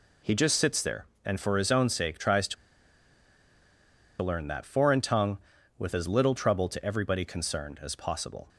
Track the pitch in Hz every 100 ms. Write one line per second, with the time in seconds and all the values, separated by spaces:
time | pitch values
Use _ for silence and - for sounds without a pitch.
0 | _ _ - 107 151 - 156 - - 53
1 | - _ - 98 104 98 98 127 127 -
2 | 85 78 - 101 98 - _ _ _ _
3 | _ _ _ _ _ _ _ _ _ _
4 | _ - 92 85 73 71 - 135 143 135
5 | - 113 104 98 - _ _ _ 95 90
6 | 85 110 135 127 117 95 92 - 104 107
7 | 98 92 90 87 80 78 73 69 71 -
8 | - 82 - - -